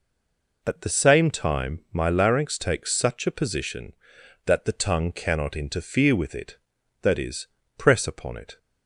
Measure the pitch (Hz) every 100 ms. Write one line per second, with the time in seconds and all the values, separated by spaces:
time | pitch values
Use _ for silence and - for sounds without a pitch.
0 | _ _ _ _ _ _ - - - -
1 | 139 147 165 - 82 71 65 82 _ 85
2 | 82 87 104 127 151 - - 80 - -
3 | 120 - - - 131 73 - - 55 -
4 | _ - - _ - 90 - - - 85
5 | 85 - - 80 73 78 73 90 - -
6 | 143 110 76 - - - _ _ _ _
7 | 104 80 64 - - _ _ - - 123
8 | - - 65 58 - - _ _